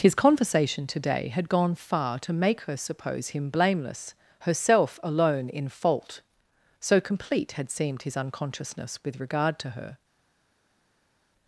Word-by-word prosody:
His 195 -3 +8
conversation 175 - +4
today 140 +2 -2
had 180 -1 -3
gone 175 0 +3
far 145 -8 -2
to 175 - -4
make 195 +7 +2
her 145 - -6
suppose 155 +4 -5
him 145 -2 -5
blameless, 175 -4 +1 0.2
herself 180 +6 +4
alone 155 -5 +2
in 140 +1 -6
fault; - - -1 0.6
so 200 - +5
complete 195 0 -2
had 140 -5 -7
seemed 140 -5 -3
his 140 -1 -6
unconsciousness 135 -2 -6
with 140 -2 -6
regard 150 +4 -1
to 135 - -6
her. 125 +2 -12
155 Hz, 135 wpm, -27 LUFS, 135-175 Hz, 0.6 s, His